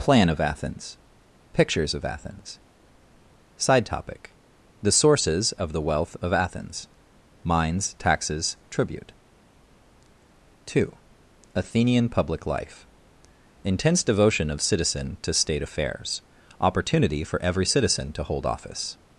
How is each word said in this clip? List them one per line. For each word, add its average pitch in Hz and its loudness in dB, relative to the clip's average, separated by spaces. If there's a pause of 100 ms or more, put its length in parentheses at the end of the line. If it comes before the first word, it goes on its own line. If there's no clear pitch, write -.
Plan 113 6
of 78 0
Athens. - -6 (560)
Pictures 87 0
of 73 -6
Athens. - -10 (960)
Side 131 4
topic: - -10 (480)
the 104 2
sources 113 4
of 78 -6
the 80 -2
wealth 78 -2
of 90 0
Athens. - -4 (560)
(Mines, 82 0
taxes, - -2 (140)
tribute). - -4 (1500)
Two. - 0 (560)
Athenian 120 2
public 80 -2
life. - -6 (760)
Intense 151 2
devotion 104 4
of 73 -4
citizen 73 -2
to 82 -4
state 73 0
affairs. - -6 (360)
Opportunity 90 2
for - -4
every 90 0
citizen 85 0
to 76 -8
hold 69 -4
office. - -6 (240)